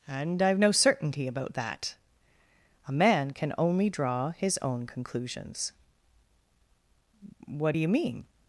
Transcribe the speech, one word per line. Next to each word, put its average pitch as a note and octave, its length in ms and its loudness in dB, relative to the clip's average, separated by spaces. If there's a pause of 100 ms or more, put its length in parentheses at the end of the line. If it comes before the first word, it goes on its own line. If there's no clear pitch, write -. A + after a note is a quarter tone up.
And D3+ 340 -2
I've F#3+ 180 4
no G#3 120 6
certainty D3 560 2
about B2+ 260 -4
that. A2 420 -6 (920)
A C#3 40 -6
man D3 400 4
can D3 260 -4
only F3+ 320 2
draw C3 480 -2
his F#3+ 240 -2
own A#2+ 260 -4
conclusions."" - 880 -8 (1700)
What D3+ 300 -2
do D#3+ 60 0
you D#3+ 100 2
mean F#3 340 0 (240)